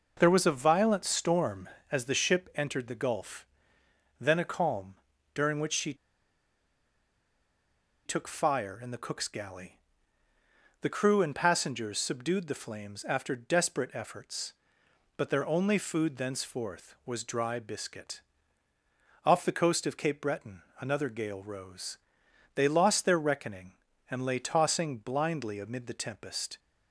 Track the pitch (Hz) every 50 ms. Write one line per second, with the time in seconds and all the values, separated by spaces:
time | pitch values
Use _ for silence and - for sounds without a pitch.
0 | _ _ _ - 170 170 180 185 180 180 147 123 127 156 165 185 220 226 214 185
1 | - - - - - 170 170 175 160 113 101 95 92 - - - _ _ - 139
2 | 117 131 131 - - - 185 180 180 - - - 147 139 - 135 123 113 123 110
3 | - 131 113 98 - - - - - _ _ _ _ _ _ _ _ _ _ _
4 | _ _ _ _ 120 143 160 175 170 - - - 175 156 123 101 95 95 98 _
5 | _ _ _ _ _ _ _ - 147 151 151 147 151 156 - - - 160 135 _
6 | _ _ _ _ _ _ _ _ _ _ _ _ _ _ _ _ _ _ _ _
7 | _ _ _ _ _ _ _ _ _ _ _ _ _ _ _ _ _ _ _ _
8 | _ - - 165 - - - - 170 151 139 131 104 98 95 110 123 123 123 -
9 | - - 151 - - - - 113 101 98 92 92 92 90 - _ _ _ _ _
10 | _ _ _ _ _ _ _ _ _ _ _ _ _ _ _ _ - 151 - -
11 | - 208 208 202 180 151 135 - - 175 175 - - 160 123 110 113 104 101 -
12 | - - - 127 123 151 185 202 180 147 135 - - - 110 107 104 101 101 101
13 | - - 147 131 - - 139 120 120 _ 170 175 170 - - - 127 - - 123
14 | 107 - - 104 92 _ - - - - - _ _ _ _ _ _ _ _ _
15 | _ _ _ - 139 - 151 139 139 170 156 175 190 202 208 180 - - - 160
16 | 160 160 135 123 131 131 135 - - - - 127 117 101 85 85 - - - _
17 | _ - 123 113 - - - 117 117 113 120 123 110 104 110 - - - - 95
18 | - - - - _ _ _ _ _ _ _ _ _ _ _ _ _ _ _ _
19 | _ _ _ _ _ 151 175 175 - 185 - - 175 170 165 - - 151 - -
20 | - 151 143 - - 143 151 165 _ 113 95 90 - _ _ - 131 131 143 143
21 | 147 127 110 113 110 104 101 98 98 104 101 98 92 92 90 90 - - - _
22 | _ _ _ _ _ _ _ _ _ _ _ 139 139 143 151 165 180 208 196 -
23 | - 190 180 165 151 147 139 - - 113 101 92 92 95 - _ _ _ _ _
24 | _ _ 135 127 127 131 127 123 - - - 165 160 147 - - 170 151 135 110
25 | - 127 127 143 156 165 170 147 120 107 104 101 101 104 123 127 120 117 117 -
26 | - 123 104 _ - 95 - - - - - - _ _ _ _ _ _